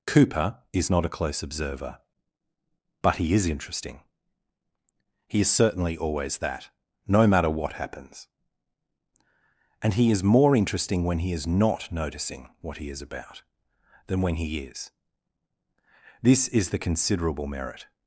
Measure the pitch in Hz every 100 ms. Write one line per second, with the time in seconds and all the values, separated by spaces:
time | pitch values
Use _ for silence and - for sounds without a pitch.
0 | - 147 135 80 85 - _ 92 82 87
1 | 85 - 80 71 71 76 73 67 67 60
2 | _ _ _ _ _ _ _ _ _ _
3 | 90 - 80 104 87 71 - - - 64
4 | _ _ _ _ _ _ _ _ _ _
5 | _ _ _ 104 98 - 113 90 85 82
6 | 82 73 69 - 76 65 - _ _ _
7 | - 101 113 95 82 78 76 - 67 -
8 | 67 - - _ _ _ _ _ _ _
9 | _ _ _ _ _ _ _ _ 110 101
10 | 117 104 98 120 143 127 95 98 - 90
11 | 87 85 90 85 82 90 110 - - 85
12 | 76 69 - 67 64 _ 80 73 73 69
13 | 69 65 - - _ _ _ _ _ _
14 | - 95 92 80 80 78 67 - - _
15 | _ _ _ _ _ _ _ _ _ _
16 | - _ 117 131 - 120 92 98 - 82
17 | - 95 82 73 71 69 64 - - _